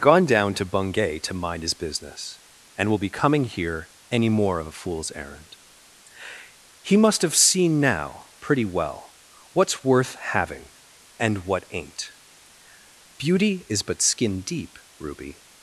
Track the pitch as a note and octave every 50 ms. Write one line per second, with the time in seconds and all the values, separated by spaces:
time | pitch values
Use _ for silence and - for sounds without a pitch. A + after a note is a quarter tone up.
0 | - C#3+ D#3+ F#3 F#3 C#3+ A#2+ G#2+ G2+ G2+ G2+ - G2 F2+ - G2 F#2+ F#2+ F2+ G#2+
1 | G#2+ E2+ D#2 D#2 - - F#2+ F2+ F2 E2+ E2+ E2 E2 E2 - - F2+ D#2 D2+ -
2 | D#2 C#2+ - - - - - - - - - - - - - - G2 G#2 G#2+ G2
3 | G2+ F#2+ - - - C#3+ D3+ D3 C3 A2 - - E2+ E2 E2 D#2+ D#2+ - - -
4 | - - B2 A#2+ A#2 A2+ A2 G#2+ G#2 G2 F2+ E2 D#2 D#2 - - - F#2 E2+ D#2+
5 | D2+ - - D#2 C#2+ C#2+ C#2+ D2 D2+ - - - - _ _ - - - - -
6 | _ - - - - - - - - - - - - - - - - - G3 G#3
7 | A3 A3 G3+ - - E3 - - - - - F#3 F3+ E3 D#3 D3 C#3+ C3 G#2 D#2
8 | D2 C#2 - - - - - - - - D3 C3 A2+ G2 F2 F2+ D#2+ C#2+ C2 -
9 | - - - - - - - - - - - E3+ F#3+ - - - - C3 C3 B2+
10 | B2+ - - - - - - G#2 F2 - D2 C2 A#1+ - - - - - - -
11 | - - - - A#2 A2 G#2 F#2+ F2 F#2+ F#2+ F2+ - - - F2+ D2+ D2+ - -
12 | - - - - - - - - - - - - - - - - - - - -
13 | - - - - C3+ D#3 F3+ F#3+ G#3 G#3+ G3 F3+ - - A2+ G2 - - F2+ -
14 | - - - - B2 G#2+ F#2+ F#2 F#2+ - F3 D3+ - - - - - - - -
15 | - D2+ C#2+ - C#2+ C#2 C#2 - - _ - -